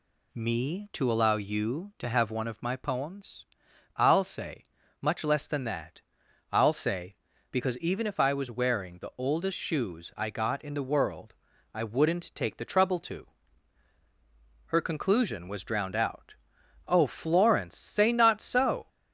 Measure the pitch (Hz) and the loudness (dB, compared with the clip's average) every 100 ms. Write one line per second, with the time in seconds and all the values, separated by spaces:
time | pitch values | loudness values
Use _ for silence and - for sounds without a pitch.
0 | _ _ _ 120 113 117 131 185 208 - | _ _ _ -4 0 0 0 -4 -8 -2
1 | 127 113 110 107 101 104 107 139 202 _ | 0 4 4 2 0 -2 0 -2 -6 _
2 | 127 120 110 110 113 110 117 127 - 127 | -2 0 0 -2 -4 -6 -6 -4 -4 -4
3 | 151 202 - - - _ _ _ _ - | -6 -10 -16 -18 -20 _ _ _ _ 2
4 | 123 175 185 - 85 - _ _ _ _ | 6 6 2 -6 -8 -10 _ _ _ _
5 | 139 170 151 151 - 147 120 87 80 - | -2 -2 0 0 0 -4 -2 -6 -8 -20
6 | _ _ _ _ _ 104 135 156 123 92 | _ _ _ _ _ 4 4 2 -2 -2
7 | 92 _ _ _ _ 131 131 123 170 190 | -6 _ _ _ _ -2 -2 -2 -2 -2
8 | 220 190 135 139 127 113 123 113 90 87 | -2 0 0 2 -4 -2 0 0 -4 -10
9 | - - 131 160 190 - - 156 107 82 | -12 -4 -2 0 -2 -4 -2 0 -2 -6
10 | 85 - 110 110 113 139 143 143 131 147 | -12 -6 -4 -2 -2 -2 -4 -6 0 2
11 | 113 82 110 _ _ _ _ 110 113 117 | 2 -2 -14 _ _ _ _ -6 -2 4
12 | 151 175 - - 117 - - 190 185 180 | 4 2 -6 -4 -4 -4 0 2 2 0
13 | - 82 - _ _ _ _ _ _ _ | -4 -10 -10 _ _ _ _ _ _ _
14 | _ _ _ _ _ _ _ 165 - 156 | _ _ _ _ _ _ _ -2 -2 -4
15 | - 226 196 101 87 101 - 107 95 107 | 0 2 2 -4 -6 -8 -2 -2 -2 0
16 | 110 - _ - _ _ _ - - 180 | -2 -4 _ -20 _ _ _ -20 2 4
17 | 139 - 160 170 220 147 87 - - - | 4 0 2 4 6 4 0 -8 -4 2
18 | 220 233 226 214 - 247 262 113 - _ | 2 6 4 4 0 2 2 -2 -6 _
19 | _ | _